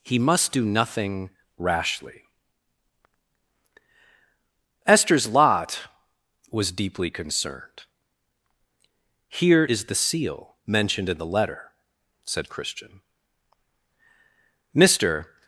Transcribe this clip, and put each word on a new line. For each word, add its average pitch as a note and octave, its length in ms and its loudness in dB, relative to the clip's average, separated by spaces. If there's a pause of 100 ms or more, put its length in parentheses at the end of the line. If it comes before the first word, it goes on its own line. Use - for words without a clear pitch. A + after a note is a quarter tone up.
He B2 180 -2
must D#3 320 2
do B2 140 0
nothing G2+ 640 -2 (280)
rashly. E2+ 640 -4 (2750)
Esther's E3 400 6
lot A2 600 2 (640)
was G#2 220 -2
deeply F2+ 380 -4
concerned. - 760 -8 (1400)
"Here E3+ 340 4
is A#2+ 240 -2
the G2+ 80 -6
seal G#2+ 720 -4
mentioned G#2 440 0
in E2+ 100 -4
the E2 140 -8
letter," G2+ 400 -2 (520)
said - 240 -8
Christian. - 520 -12 (1700)
Mister. F#2+ 600 2 (140)